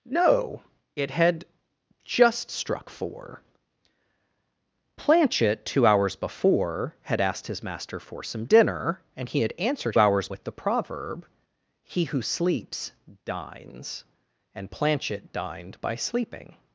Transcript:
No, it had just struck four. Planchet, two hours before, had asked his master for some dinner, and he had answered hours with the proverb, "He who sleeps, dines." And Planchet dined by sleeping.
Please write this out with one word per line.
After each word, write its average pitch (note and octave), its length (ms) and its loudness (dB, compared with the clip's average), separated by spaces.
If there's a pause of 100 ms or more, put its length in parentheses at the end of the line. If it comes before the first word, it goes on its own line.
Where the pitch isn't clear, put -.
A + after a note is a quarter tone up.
No, C4 580 2 (320)
it C#3 160 -4
had E3 340 2 (580)
just - 460 0
struck - 400 -8
four. - 520 -10 (1500)
Planchet, C#4+ 720 4
two B2+ 200 2
hours G2+ 300 6
before, G2 880 0
had G#2+ 180 0
asked F#2+ 260 -2
his G#2 160 -8
master F2+ 360 -8
for - 240 -12
some A2+ 220 -8
dinner, D3 560 2 (140)
and B2+ 140 -8
he C#3+ 120 0
had - 160 0
answered F#3 400 -4
hours G2+ 300 6
with - 160 -8
the - 80 -6
proverb, E3 760 -4 (580)
"He F3 220 -2
who B2+ 160 -2
sleeps, - 720 -4 (320)
dines." - 800 -10 (500)
And G2 180 -10
Planchet - 600 -2
dined F2 480 -8
by G#2+ 160 -4
sleeping. - 600 -6 (180)